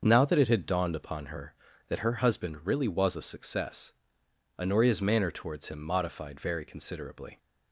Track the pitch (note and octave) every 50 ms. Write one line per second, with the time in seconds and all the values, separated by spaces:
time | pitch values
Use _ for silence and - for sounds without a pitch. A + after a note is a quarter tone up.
0 | - G#2+ A2+ A#2+ C#3 C#3+ F3+ D3+ C3 G#2 A#2+ G2 D2 - F#2 F2+ F2+ F2 E2 D#2
1 | - - D#2+ D2+ D2 D2+ D2 C#2+ C#2 - _ _ _ - _ _ _ _ F2 -
2 | - A2+ A#2 G2 B2 A#2+ G#2+ - - E2+ D#2 D2 D#2 F2+ A#2+ D3 C#3+ G#2+ E2+ F2+
3 | F#2+ F#2+ - E2 - - - - - - - G2+ E2 - - - - - _ _
4 | _ _ _ _ _ _ _ _ _ _ _ - F2+ F#2+ G2 G#2+ A#2+ B2+ A2 F#2+
5 | G2 G2 A2+ A2 G2 F2 - - - F2 D#2 D2 - - - D2+ D2+ D#2 F2+ F#2
6 | E2+ E2 - - D#2 D2 C#2+ D2 - F2+ E2+ E2 D2+ - - - - - F#2 D#2
7 | D2 C2+ - - C#2 - - _ _ _ _ _ _ _